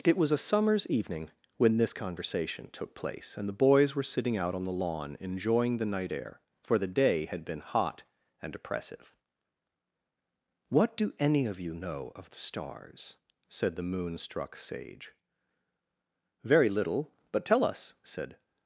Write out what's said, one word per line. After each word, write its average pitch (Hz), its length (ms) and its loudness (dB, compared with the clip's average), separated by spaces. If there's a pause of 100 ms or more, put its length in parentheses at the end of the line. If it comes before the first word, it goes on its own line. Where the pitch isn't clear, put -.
It 170 140 6
was 156 140 4
a 151 60 4
summer's 214 500 2
evening 87 420 -2 (280)
when 113 200 6
this 113 160 4
conversation 90 760 -4
took - 240 -10
place - 420 -8
and 104 100 -4
the 101 160 0
boys 139 320 6
were 139 160 -4
sitting 120 240 0
out 90 200 0
on 92 80 -4
the 92 80 -4
lawn 82 480 -4
enjoying 113 580 0
the 110 80 -2
night 95 260 -2
air, 64 300 -8 (220)
for 113 160 2
the 95 80 0
day 92 380 2
had 85 200 -8
been 80 140 -6
hot 90 420 0 (400)
and 78 140 -8
oppressive. - 600 -10 (1500)
"What 160 280 4
do 214 220 0
any 147 260 4
of 98 140 -4
you 85 160 -4
know 80 400 -6
of - 160 -14
the - 100 -8
Stars?" - 760 -10 (300)
said 92 280 -2
the 90 140 -4
Moon 90 280 -4
Struck - 400 -8
Sage. - 560 -12 (1300)
"Very 127 260 6
little, 101 420 0 (180)
but - 160 -2
tell 240 180 4
us," - 300 -4 (100)
said - 340 -10 (280)